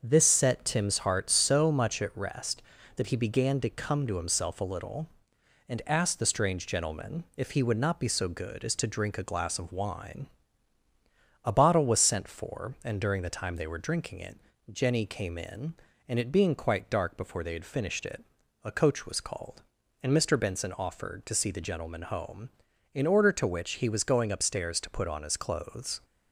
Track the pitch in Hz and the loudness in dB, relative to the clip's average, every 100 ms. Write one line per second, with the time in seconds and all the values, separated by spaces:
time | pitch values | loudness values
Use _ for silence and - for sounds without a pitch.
0 | 117 156 - - 131 123 - 117 101 - | 6 6 8 6 4 2 0 0 2 2
1 | 101 92 - - - 143 160 147 113 - | 2 0 2 2 4 4 4 4 2 2
2 | 104 - 95 - - - - - - - | -2 -4 -6 -6 -6 -6 -10 -20 -12 -4
3 | 120 120 117 131 131 139 117 - - 147 | -2 0 2 2 2 2 -2 -4 -2 0
4 | 131 90 87 - 85 - 92 90 - - | 0 -2 0 0 -2 -4 -4 -4 -6 -8
5 | 160 _ _ _ _ _ - 117 - 156 | -8 _ _ _ _ _ -8 -6 0 0
6 | 175 - 110 - 101 92 - 90 80 78 | 0 0 -4 0 0 0 -4 -4 -4 -6
7 | - 165 - - 131 147 120 110 147 170 | -8 -10 -10 -8 -2 0 2 2 0 0
8 | 120 - 92 87 95 - 120 - 107 107 | -2 0 -2 -4 -8 -8 -4 -2 -2 -2
9 | 107 101 95 90 85 - 87 90 101 - | -2 -2 -4 -2 -2 -4 -6 -4 -4 -4
10 | - - 143 _ _ _ _ _ _ _ | -10 -12 -12 _ _ _ _ _ _ _
11 | _ _ _ _ - 110 156 170 135 110 | _ _ _ _ 2 6 8 8 4 4
12 | - 101 95 - - - 107 139 120 104 | 4 2 -4 -12 -10 -8 -10 -8 -6 -2
13 | 101 98 87 - 92 85 80 82 - 165 | 0 0 -2 -6 -6 -4 -6 -6 -2 -2
14 | - 90 87 - _ _ - 101 127 120 | -2 -12 -12 -16 _ _ -16 -2 2 2
15 | 101 - 92 85 85 90 151 - - _ | -2 -4 -6 -6 -8 -8 -10 -10 -20 _
16 | - 120 120 185 190 139 - 104 - 107 | -4 -2 2 4 4 2 2 0 2 0
17 | 87 - 107 90 82 82 - 143 95 - | 0 -4 -8 -6 -4 -6 -4 -4 -2 -4
18 | - - - _ _ _ 107 - 156 - | -8 -12 -16 _ _ _ -10 2 2 2
19 | - - - - - - _ _ _ _ | -6 -6 -6 -10 -10 -16 _ _ _ _
20 | 131 147 - 143 107 90 95 90 90 - | 2 4 4 4 2 -2 -6 -4 -6 -6
21 | 95 - - 110 107 92 87 85 82 85 | -10 -10 -4 -2 -2 -2 -6 -6 -6 -8
22 | 82 92 - 90 123 _ _ _ _ 139 | -6 -6 -6 -12 -14 _ _ _ _ -2
23 | 147 208 208 - 113 87 - - 120 107 | 4 6 6 4 0 0 -4 -2 0 0
24 | - 123 113 98 - 101 85 85 - - | 2 2 2 0 0 0 -2 -4 -4 -4
25 | 85 76 76 - - 80 - 113 - - | -4 -4 -4 -4 -2 -4 -6 -10 -8 -10
26 | _ _ _ | _ _ _